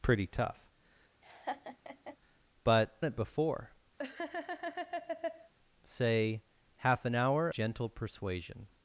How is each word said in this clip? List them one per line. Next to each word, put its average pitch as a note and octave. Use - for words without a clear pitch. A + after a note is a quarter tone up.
Pretty G#2
tough. -
But A2+
It D3
before. B2+
Say, A2+
half B2+
an A#2+
hour C#3
gentle A2+
persuasion. G2